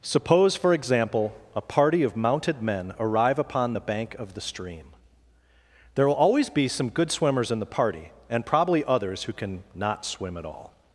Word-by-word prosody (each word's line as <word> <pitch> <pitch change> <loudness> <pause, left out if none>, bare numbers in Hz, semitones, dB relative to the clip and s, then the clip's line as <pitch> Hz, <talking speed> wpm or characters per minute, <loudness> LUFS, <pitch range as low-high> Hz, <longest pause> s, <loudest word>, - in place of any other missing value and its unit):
Suppose, 190 +3 +4
for 180 -1 +3
example, 115 -7 +1 0.2
a 105 - -2
party 150 +9 +3
of - - 0
mounted 135 +5 0
men 100 -4 -4
arrive 110 +4 +2
upon 125 -5 -1
the 100 - -4
bank 110 +1 -5
of 105 -6 -12
the - - -11
stream. 85 -4 -10 1.0
There 135 +1 +4
will 145 - +4
always 265 - +4
be 140 -3 +1
some 125 0 -2
good 165 +3 0
swimmers 135 -8 +1
in 115 -1 -1
the 100 - -5
party, 85 -7 -2 0.2
and 115 0 -2
probably 165 0 +3
others 100 -8 -1
who - - -7
can 95 -4 -9
not 105 +3 -4
swim 95 -4 -6
at 85 - -11
all. - - -14
115 Hz, 185 wpm, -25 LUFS, 105-145 Hz, 1.0 s, Suppose